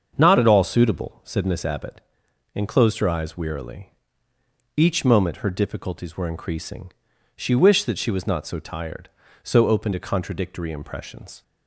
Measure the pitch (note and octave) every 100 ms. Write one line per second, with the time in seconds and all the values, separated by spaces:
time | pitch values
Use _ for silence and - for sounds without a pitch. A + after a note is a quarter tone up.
0 | _ - D#3+ F#3+ A2+ G#2 F2+ A#2+ A#2+ E2
1 | - - - G#2 F2+ E2+ E2 D2 - -
2 | _ _ _ _ _ G2 G2+ - A2+ -
3 | F#2+ E2+ D#2+ - D#2+ D2 A#1+ A#1 G2 _
4 | _ _ _ _ _ _ _ - E3 -
5 | B2+ A2+ F#2 - G2+ F2+ G2+ G2+ G2 F2
6 | F2 - F2 E2 - E2 - - F2+ _
7 | _ _ _ _ - B2 F#3 G3 - F#2+
8 | - F#2+ - E2 - E2 - D#2+ D#2+ -
9 | - _ _ _ - A#2+ G#2+ A2 A2 F#2
10 | - G2 - F2 F2+ - E2 D2+ C#2+ C#2+
11 | - A#1 - - _ _